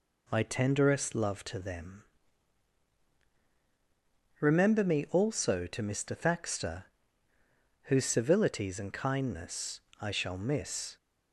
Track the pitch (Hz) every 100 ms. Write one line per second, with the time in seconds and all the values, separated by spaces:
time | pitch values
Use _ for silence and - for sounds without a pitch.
0 | _ _ _ 110 110 - 131 139 139 139
1 | - 110 104 101 - 98 92 85 85 98
2 | _ _ _ _ _ _ _ _ _ _
3 | _ _ _ _ _ _ _ _ _ _
4 | _ _ _ _ 147 160 196 220 190 151
5 | 143 175 220 - - 92 90 - 104 98
6 | - 113 165 170 - - 92 85 - _
7 | _ _ _ _ _ _ _ _ - 135
8 | - - 117 196 175 - 98 90 98 -
9 | 135 135 131 82 - - - - _ -
10 | 107 95 92 92 110 147 - - - -
11 | _ _ _